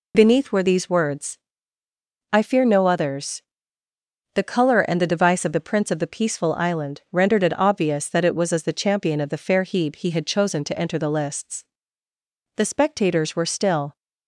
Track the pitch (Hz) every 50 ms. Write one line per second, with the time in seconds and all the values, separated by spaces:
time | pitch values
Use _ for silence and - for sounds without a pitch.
0 | _ _ - 220 220 220 240 269 269 - - 196 185 190 185 185 - - 180 175
1 | 160 147 143 147 - - - _ _ _ _ _ _ _ _ _ _ _ _ _
2 | _ _ _ _ _ _ - 214 214 - 262 254 262 240 202 190 190 185 180 175
3 | 160 143 135 139 143 - - - _ _ _ _ _ _ _ _ _ _ _ _
4 | _ _ _ _ _ _ _ 202 196 - - 233 247 262 247 208 - - 170 175
5 | 175 160 175 160 185 175 180 180 - 165 151 160 - - - 208 208 - 180 160
6 | 170 - - - 220 220 - - - 160 - - 170 175 175 160 147 139 143 -
7 | _ _ - 180 185 202 226 208 185 165 - - 190 202 202 - 165 151 147 147
8 | - - - 170 175 175 - 156 175 170 175 160 - 165 151 - - 208 202 208
9 | - 165 151 151 147 147 160 147 - - 190 190 190 - - 185 160 147 160 -
10 | - 175 156 165 151 - - 208 202 202 - 151 147 - - - 170 165 - 156
11 | 156 147 151 151 147 147 - - - _ - - _ _ _ _ _ _ _ _
12 | _ _ _ _ _ _ _ _ _ _ _ - 214 - - - 196 208 _ -
13 | 208 180 170 165 156 - - 175 170 - - - - 196 170 151 143 143 _ _
14 | _ _ _ _ _